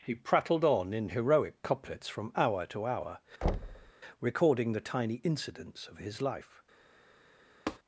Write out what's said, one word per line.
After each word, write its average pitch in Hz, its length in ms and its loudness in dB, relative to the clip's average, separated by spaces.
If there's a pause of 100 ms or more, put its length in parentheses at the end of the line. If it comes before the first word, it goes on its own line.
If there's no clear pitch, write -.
He 123 120 -4
prattled 165 500 2
on 101 280 4
in 110 160 -2
heroic 117 520 2
couplets - 460 -4
from 110 280 -8
hour 104 320 2
to 107 200 -6
hour, 90 320 -4 (1000)
recording 120 540 2
the 104 80 -2
tiny 117 420 -2
incidents - 640 -6
of 80 100 -20
his 104 240 -8
life. 123 400 -6 (1300)